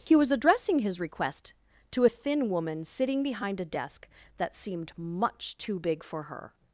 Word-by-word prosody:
He 320 - +8
was 295 -3 +6
addressing 345 - +5
his 200 -7 -2
request 170 -3 -4 0.4
to 250 -1 +4
a - - +12
thin 250 +2 0
woman 160 -3 -2
sitting 270 - 0
behind 200 -8 -3
a 180 - -3
desk 155 - -6 0.3
that - - -2
seemed 170 -6 -6
much 170 +7 -3
too 205 -5 -2
big 165 -1 -2
for 155 -2 -7
her. 140 -4 -13
200 Hz, 180 wpm, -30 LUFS, 170-270 Hz, 0.4 s, a